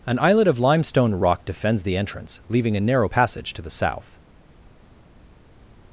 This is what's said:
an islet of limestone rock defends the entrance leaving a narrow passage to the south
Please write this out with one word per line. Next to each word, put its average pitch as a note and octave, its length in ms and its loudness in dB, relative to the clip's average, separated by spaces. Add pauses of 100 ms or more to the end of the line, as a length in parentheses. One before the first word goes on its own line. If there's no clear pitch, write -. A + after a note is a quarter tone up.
an A#2+ 100 -2
islet F#3+ 320 4
of C3+ 100 2
limestone C3 560 2
rock F2+ 300 0
defends G#2 400 -2
the F#2 140 -2
entrance - 500 -8
leaving A2+ 260 0
a G2+ 120 0
narrow A#2 240 2
passage - 480 0
to E2+ 80 -14
the E2 80 -10
south - 480 -4 (1700)